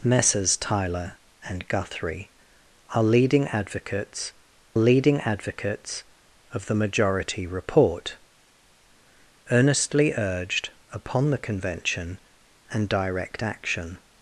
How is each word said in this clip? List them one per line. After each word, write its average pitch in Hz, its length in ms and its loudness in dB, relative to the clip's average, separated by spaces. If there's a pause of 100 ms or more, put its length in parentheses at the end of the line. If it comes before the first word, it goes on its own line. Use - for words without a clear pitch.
Messrs 117 540 2
Tyler 87 600 -2 (300)
and 90 200 -8
Guthrie 90 640 -6 (640)
are 113 80 4
leading 127 460 4
advocates - 840 -6 (440)
leading 135 460 6
advocates - 840 -6 (480)
of 95 120 -6
the 110 100 -2
majority 98 720 0
report, 92 680 2 (1300)
earnestly 139 680 4
urged 92 520 -2 (240)
upon 131 380 -2
the 131 80 0
Convention 92 800 -6 (520)
and 107 180 -2
direct 95 540 -2
action. 92 560 -6 (220)